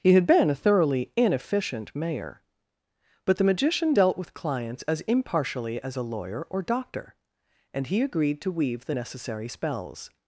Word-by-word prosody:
He 185 - +8
had 185 -1 +8
been 155 - +7
a 145 - +1
thoroughly 150 -8 +3
inefficient 185 - 0
Mayor, 160 -2 -5 0.8
but 190 0 +3
the 195 - +2
magician 300 - +3
dealt 190 -10 +5
with 185 -2 -8
clients 125 -6 -5
as 160 0 -1
impartially 140 - -1
as 130 0 -7
a 125 - -2
lawyer 115 - -6
or 190 0 -2
doctor, 245 +7 -4 0.6
and 135 -1 -3
he 200 +5 +1
agreed 155 - 0
to 190 - -2
weave 130 -8 -2
the 150 - -3
necessary 120 -3 -6
spells. 120 - -6
155 Hz, 165 wpm, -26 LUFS, 125-190 Hz, 0.8 s, He